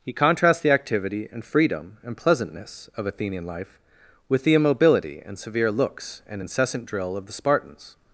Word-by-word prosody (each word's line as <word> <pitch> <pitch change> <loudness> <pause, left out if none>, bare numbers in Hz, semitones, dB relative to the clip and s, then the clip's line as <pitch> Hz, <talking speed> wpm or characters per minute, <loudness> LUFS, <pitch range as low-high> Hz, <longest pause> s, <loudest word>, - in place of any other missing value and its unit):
He 125 - -9
contrasts 165 +3 +4
the 150 - +3
activity 105 -6 0
and 115 -1 -12
freedom 145 - 0
and 120 -1 -11
pleasantness - - -2
of 110 - -6
Athenian 100 -3 -6
life 90 +2 -11 0.5
with 130 0 +1
the 155 +1 +5
immobility 150 +1 +4
and 100 -1 -14
severe 115 +2 -1
looks - - -4
and 105 -2 -10
incessant 125 +5 -3
drill 95 -2 -5
of 100 -1 -9
the 110 - -17
Spartans. 145 +5 -2
115 Hz, 170 wpm, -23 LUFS, 100-145 Hz, 0.5 s, the